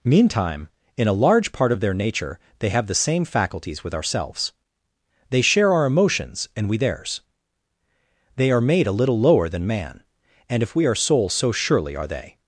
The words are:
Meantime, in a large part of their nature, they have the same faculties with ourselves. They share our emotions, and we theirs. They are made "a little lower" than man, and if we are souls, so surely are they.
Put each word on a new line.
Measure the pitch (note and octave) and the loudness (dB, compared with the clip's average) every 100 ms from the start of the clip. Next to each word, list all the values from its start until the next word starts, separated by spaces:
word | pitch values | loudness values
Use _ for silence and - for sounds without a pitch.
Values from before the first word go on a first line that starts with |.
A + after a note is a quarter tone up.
Meantime, | A#2+ E3 A#3+ - F2 D2+ D2+ _ _ - | 4 4 4 2 -4 -6 -14 _ _ -2
in | G#2+ | 0
a | |
large | G2 C#3 A#3 G3+ | 4 4 4 0
part | - B2+ | -2 0
of | A2 | 0
their | G2+ | -2
nature, | F#2+ A2 - C#2+ D2 _ _ | -2 -4 -4 -10 -12 _ _
they | G#2+ | -2
have | A#2 G#2 | -2 -2
the | |
same | F2+ - E3+ | -4 -2 -2
faculties | E3 B2 F#2+ D#2+ - D2+ | -2 -2 -2 -4 -10 -10
with | F2 | -8
ourselves. | E2 - A2 D#2 - - _ _ _ _ _ _ _ _ | -6 -4 -6 -6 -8 -10 _ _ _ _ _ _ _ _
They | C3 | 0
share | - G#3 G3+ | 2 2 4
our | F3 | 4
emotions, | C#3 D3 G3 - C2 - - | 2 2 2 0 -8 -12 -10
and | - G#2 | -4 -2
we | A2 | 0
theirs. | B2+ - - - _ _ _ _ _ _ _ _ _ _ _ | -2 -4 -10 -12 _ _ _ _ _ _ _ _ _ _ _
They | - C3 | -2 2
are | B2 | 2
made | B2 F3+ G#2 | 2 2 2
"a | |
little | G2+ C3 A2+ | 2 2 4
lower" | B2+ C#3+ E2 | 4 4 2
than | F2 F#2 | -4 -4
man, | A2 C#2+ - _ _ _ _ _ | -4 -6 -14 _ _ _ _ _
and | A#2+ | -2
if | A2+ | -2
we | E3 D3+ | 0 0
are | |
souls, | G#2+ - C#3+ F#2+ | 0 2 2 2
so | - B2+ | -2 -2
surely | G#2+ - C3+ D2 | -2 0 0 0
are | C#2+ D2 | -8 -8
they. | C#2+ - _ | -10 -12 _